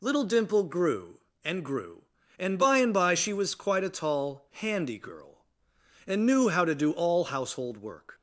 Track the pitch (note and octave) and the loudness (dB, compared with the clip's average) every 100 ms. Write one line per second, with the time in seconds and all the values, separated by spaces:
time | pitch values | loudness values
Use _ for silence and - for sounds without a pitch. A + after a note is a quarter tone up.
0 | G#3 C#4+ G#3+ A#3 G3 G#3 F3+ F3 E3+ G#2+ | 0 0 2 0 2 0 0 0 0 0
1 | E2+ - _ _ D3+ F#3 C#3+ C3 F2 E2+ | -6 -20 _ _ -6 -6 -4 -6 -6 -16
2 | _ _ _ - - F#3+ C4+ C4+ B3 G3 | _ _ _ -6 -4 2 4 4 4 4
3 | F3 E3+ G#3+ G3+ F#3+ - G3+ F#3+ F#3+ - | 4 2 0 -2 -4 -2 0 0 -2 -4
4 | D#3 C#3+ C#3 C#3 _ - A3 G#3 C#3 G#2+ | -2 -2 -4 -8 _ -8 -4 -2 -4 -6
5 | - E2 C#2+ _ _ _ _ _ _ _ | -12 -16 -20 _ _ _ _ _ _ _
6 | - G3 A#3 C4+ A#3+ E3+ E3+ C#3+ D3+ D#3 | -4 0 4 4 4 4 2 2 0 2
7 | E3+ F3 E3+ C#3 B2+ - B2 G#2+ G#2 D#2+ | 2 2 0 -4 -4 -6 -8 -8 -12 -14
8 | - - | -18 -20